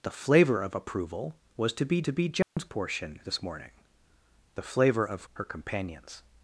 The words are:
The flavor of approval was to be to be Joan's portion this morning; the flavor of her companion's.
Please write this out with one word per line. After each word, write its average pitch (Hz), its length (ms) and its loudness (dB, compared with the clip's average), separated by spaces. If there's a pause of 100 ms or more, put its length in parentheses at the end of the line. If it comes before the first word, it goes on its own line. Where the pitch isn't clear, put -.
The - 80 -4
flavor 135 520 6
of 95 100 -6
approval 95 640 -4 (200)
was 113 180 0
to - 120 -2
be 170 160 2
to 156 120 -2
be 175 160 0
Joan's - 380 -2
portion 85 580 -6
this - 180 -6
morning; 78 300 -8 (840)
the - 60 -6
flavor 127 440 4
of 101 280 -8
her - 120 -8
companion's. - 800 -8 (200)